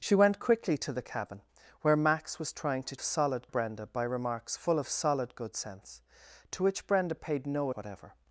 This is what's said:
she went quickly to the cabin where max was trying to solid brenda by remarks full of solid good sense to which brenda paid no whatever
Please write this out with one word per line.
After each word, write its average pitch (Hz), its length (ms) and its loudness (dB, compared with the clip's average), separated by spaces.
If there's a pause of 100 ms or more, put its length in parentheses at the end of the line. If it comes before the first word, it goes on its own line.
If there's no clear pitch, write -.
she - 140 4
went 202 240 6
quickly 220 400 2
to - 160 -6
the 120 80 -4
cabin 101 400 -8 (400)
where 151 160 6
max 156 420 0
was 156 140 -6
trying 131 300 -4
to - 180 -10
solid 139 480 0
brenda 110 400 -4
by 120 160 -4
remarks 120 540 -4
full 165 240 0
of - 80 -4
solid 139 480 -2
good 110 200 -8
sense - 460 -12 (480)
to - 140 -4
which 190 240 0
brenda 185 260 2
paid 143 320 -4
no 143 280 0
whatever 101 420 -10 (160)